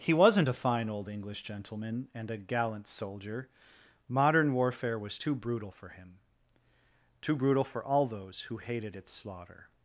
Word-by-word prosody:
He 165 - +5
wasn't 190 - +9
a 125 - +3
fine 120 -3 +1
old 105 -1 -6
English 105 0 -8
gentleman 110 +4 -7
and 115 -1 -9
a 115 - -4
gallant 110 0 -2
soldier, 105 +6 -7 0.6
modern 145 +3 +6
warfare 125 -2 +1
was 105 0 -6
too 150 +6 -1
brutal 115 -6 -5
for 90 0 -17
him. 90 0 -19 1.0
Too 155 - +2
brutal 135 -1 +4
for 135 - -7
all 140 +1 +4
those 100 -7 -8
who 115 - -8
hated 110 0 -6
its 95 -1 -10
slaughter. 90 -4 -11
115 Hz, 165 wpm, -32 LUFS, 105-130 Hz, 1.0 s, wasn't